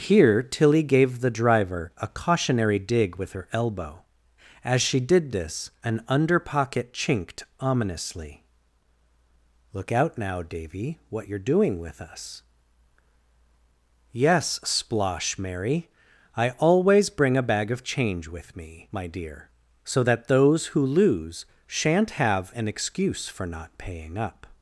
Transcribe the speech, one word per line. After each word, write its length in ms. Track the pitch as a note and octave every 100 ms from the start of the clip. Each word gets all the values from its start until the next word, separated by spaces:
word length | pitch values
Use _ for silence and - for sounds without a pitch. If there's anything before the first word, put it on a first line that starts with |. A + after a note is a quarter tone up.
Here 400 | - G#3 C3+ G#2
Tilly 400 | B2+ - D3+ D#3
gave 400 | D3 C3 C3 B2
the 80 | B2+
driver 640 | A2+ A#2 A2+ F#2 F2+ D#2+ _
a 60 | G#2+
cautionary 720 | - - E3+ - B2 A2 G2+
dig 380 | F#2+ A#2 G2+ E2+
with 160 | F#2
her 140 | F#2+ -
elbow; 480 | A2+ A#2 F#2+ D#2 D#2+ _ _ _ _ - -
as 160 | - B2+
she 180 | - C3+
did 320 | B2+ F3+ D3
this, 380 | G2+ D#2+ - - _
an 180 | A#2 A2+ -
under 320 | C3+ D#3+ F3
pocket 520 | - C#3+ C3 B2 -
chinked 520 | - - A#2+ E2 - - _
ominously. 840 | C3 B2+ G2+ E2 - F2+ D2+ C#2 _ _ _ _ _ _ _ _ _ _ _ _ _
"Look 180 | G2 F#2
out 260 | A#2 D#3+ -
now, 240 | G2 F2+
Davy, 560 | E2 E2+ D#2+ F#2 B2+ D#3+ _
what 200 | G#2+ G#2
you're 200 | G2+ G2+
doing 320 | F3 G3+ F2+
with 200 | E2 -
us! 440 | E2 - - - _ _ _ _ _ _ _ _ _ _ _ _ _ _ _ _ _
Yes, 480 | A#2 C#3+ F3 - -
splosh, 760 | - - - A2+ G2 E2 - -
Mary. 520 | F#2+ F2+ G#2 D#3+ E3 _ _ _ _
I 180 | - A#2+
always 580 | - D#3+ F3+ F#3 G3+ G3+
bring 260 | - C3+ C3
a 80 |
bag 260 | A#2+ G#2+ G#2+
of 140 | B2
change 420 | - - A#2 F2 D#2+
with 300 | E2+ - F#2+
me, 320 | D#2+ E2 _
my 120 | G#2 F2+
dear, 440 | F2 D#2+ D2 - _ _ _
so 200 | - C3+
that 240 | A#2+ A#2 -
those 500 | C3 C#3 D#3 - D#3
who 80 | C3+
lose 580 | D3+ G#3 F#2+ D#2+ E2+ - _ _
shan't 460 | - D#3 F3 A3
have 400 | - A#2+ F#2+ F#2
an 140 | A#2+ A2
excuse 600 | - - - F#3+ G#2 -
for 200 | - F2+
not 280 | E2 D#2+ -
paying 380 | - E2+ D#2 F#2
up." 300 | G#2+ _ - -